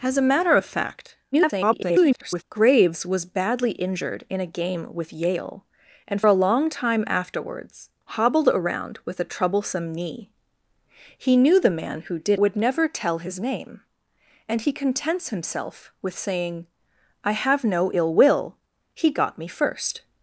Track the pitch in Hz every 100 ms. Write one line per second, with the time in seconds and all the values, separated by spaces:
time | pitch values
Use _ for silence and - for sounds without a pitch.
0 | 254 269 262 285 359 233 - - - -
1 | - _ _ 294 311 196 202 - - -
2 | 330 247 - 175 _ 208 226 269 175 170
3 | 175 185 175 185 190 247 247 - 185 185
4 | 147 101 - 185 175 170 175 175 - 170
5 | 160 160 170 185 - - _ _ _ _
6 | _ 202 214 190 185 240 320 - 247 226
7 | - 180 180 165 - - - - - _
8 | _ - 233 311 277 202 170 - - -
9 | - 180 - - 180 196 208 175 165 165
10 | 175 - - _ _ _ _ _ _ _
11 | - _ - 254 269 370 247 165 165 160
12 | - 170 - 196 202 202 233 262 320 -
13 | 180 165 185 185 240 233 - - _ _
14 | _ _ _ _ - 226 285 277 277 262
15 | 302 349 - 190 - 147 - - - _
16 | 185 - - 180 175 170 170 _ _ _
17 | _ _ 208 208 269 277 226 175 185 175
18 | 165 165 277 156 - _ _ _ _ -
19 | 320 - 139 - 170 - - - - -
20 | _ _